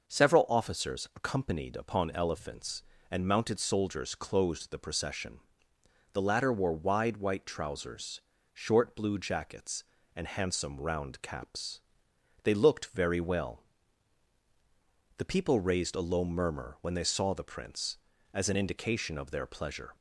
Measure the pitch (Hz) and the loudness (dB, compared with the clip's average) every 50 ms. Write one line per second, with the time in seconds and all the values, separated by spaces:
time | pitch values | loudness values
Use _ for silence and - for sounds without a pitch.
0 | _ _ - - 147 143 170 156 - - 120 117 - - 87 - - 69 65 65 | _ _ 4 6 6 10 10 8 8 8 4 2 2 2 -4 -4 -4 -4 -4 -6
1 | - - _ - - - - 135 135 - 92 78 67 64 62 58 - - - 98 | -8 -12 _ -8 -6 -2 -2 -2 0 0 -2 -2 -4 -6 -8 -10 -8 0 0 0
2 | 85 80 - 87 87 85 80 - - - 57 - - - - - - - - - | 0 0 0 0 0 0 0 -2 -6 -12 -14 -10 -10 -10 -10 -10 -12 -16 -20 -20
3 | _ _ - 92 92 95 101 107 113 - 107 - - - 110 98 98 90 - 76 | _ _ -2 -2 2 4 4 2 2 0 -4 -4 -2 0 2 2 2 0 -2 -6
4 | 64 - - _ - - - 98 95 87 80 - - - - 76 - 80 76 - | -6 -6 -8 _ -6 2 2 4 4 4 0 -4 -6 -10 -10 -10 -8 -4 -4 -2
5 | - 73 - - - - 57 58 _ _ _ _ _ _ _ _ _ _ _ _ | -2 -2 -6 -6 -8 -10 -12 -18 _ _ _ _ _ _ _ _ _ _ _ _
6 | _ _ _ 101 95 98 104 120 135 131 120 98 95 87 80 80 80 95 98 107 | _ _ _ 0 2 2 2 4 2 2 2 2 2 0 0 0 0 2 2 4
7 | 113 117 107 101 98 98 98 - _ - - - 82 73 73 - - - - - | 2 0 -2 0 -2 -2 -2 -2 _ -10 -6 -4 -4 -4 -4 -6 -8 -10 -10 -10
8 | - - - - _ _ _ _ _ _ _ - - - 110 113 120 - - - | -10 -10 -10 -12 _ _ _ _ _ _ _ -12 0 6 6 6 6 4 -2 -4
9 | 107 107 101 98 - - 92 80 76 - - - - - - - - _ _ _ | -2 0 0 -2 -2 -2 -2 -4 -4 -6 -14 -14 -10 -8 -10 -10 -10 _ _ _
10 | _ _ _ 87 85 - - - 98 90 - - - 71 71 67 71 82 80 76 | _ _ _ -8 -8 -6 -2 -2 -2 0 0 -2 -4 -6 -6 -4 -2 -2 -2 -2
11 | 71 67 64 - - - - 64 58 _ - - - - - - _ _ _ _ | -4 -8 -10 -12 -12 -10 -10 -10 -10 _ -12 -10 -10 -10 -12 -14 _ _ _ _
12 | _ _ _ _ _ _ _ _ - 110 107 101 120 156 - - - - - 92 | _ _ _ _ _ _ _ _ 2 2 4 6 6 6 6 4 -8 -8 -2 0
13 | 90 85 87 87 85 85 90 85 71 60 57 - _ _ _ _ _ _ _ _ | 2 2 2 0 0 0 0 0 -2 -4 -8 -12 _ _ _ _ _ _ _ _
14 | _ _ _ _ _ _ _ _ _ _ _ _ _ _ _ _ _ _ _ _ | _ _ _ _ _ _ _ _ _ _ _ _ _ _ _ _ _ _ _ _
15 | _ _ _ - - - - 185 185 - 139 107 90 92 90 90 85 - - 92 | _ _ _ -8 -6 0 0 0 4 4 2 4 4 4 2 2 2 0 -2 -2
16 | 90 85 90 87 90 87 85 87 87 85 76 69 62 62 71 - - 85 90 87 | 0 2 2 2 2 2 0 2 0 0 0 -2 -8 -10 -12 -6 -4 -2 -2 0
17 | 82 - - - 98 98 92 85 82 - - - 60 - - - - - - - | 0 0 0 0 0 0 0 -2 -6 -10 -10 -12 -12 -10 -8 -6 -6 -6 -8 -10
18 | _ _ _ _ _ _ - 98 92 101 98 98 98 90 - - - 113 117 113 | _ _ _ _ _ _ -2 0 0 2 2 2 2 0 -2 -4 -2 -2 -2 -2
19 | - - 82 71 69 67 - 71 65 - - - - 71 69 - 60 - - _ | -4 -6 -6 -6 -6 -4 -4 -6 -6 -6 -6 -8 -6 -6 -6 -8 -12 -14 -16 _